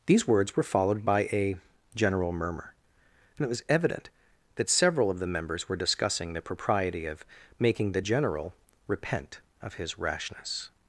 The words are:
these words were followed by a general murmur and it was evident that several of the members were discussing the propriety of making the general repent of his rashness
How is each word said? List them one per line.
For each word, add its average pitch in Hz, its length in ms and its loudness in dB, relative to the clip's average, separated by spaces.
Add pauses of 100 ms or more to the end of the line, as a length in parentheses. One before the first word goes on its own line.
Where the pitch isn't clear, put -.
these 214 220 6
words 101 280 4
were - 80 2
followed 104 420 2
by 101 160 4 (100)
a 98 240 0 (400)
general 95 360 2
murmur 85 420 -6 (640)
and 156 80 -2
it 123 40 -4
was 120 200 -4
evident 165 400 0 (460)
that 107 140 -2
several 160 400 4
of 90 100 -2
the 90 80 -2
members 82 420 -4
were 92 60 0
discussing 87 580 -2
the 82 80 -4
propriety 92 640 -2
of 76 180 -8 (360)
making 110 320 2
the 95 100 0
general 95 540 0 (340)
repent - 520 -6 (220)
of - 140 -12
his 85 220 -8
rashness - 720 -8 (180)